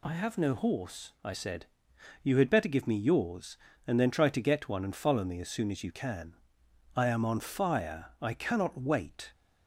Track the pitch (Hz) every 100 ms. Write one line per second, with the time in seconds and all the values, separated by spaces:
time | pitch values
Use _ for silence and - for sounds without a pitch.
0 | - 165 220 208 151 120 233 135 90 -
1 | - _ 104 92 104 85 - _ _ _
2 | - - 143 131 135 214 - 139 120 107
3 | 110 170 87 90 - - - _ - 120
4 | 123 143 147 139 113 147 - 98 98 -
5 | 147 127 92 87 87 - 104 95 92 -
6 | 135 95 80 - _ _ _ _ _ -
7 | 123 117 113 113 - - 190 139 80 80
8 | - _ 117 - - 233 180 135 131 143
9 | 76 - - _ _ _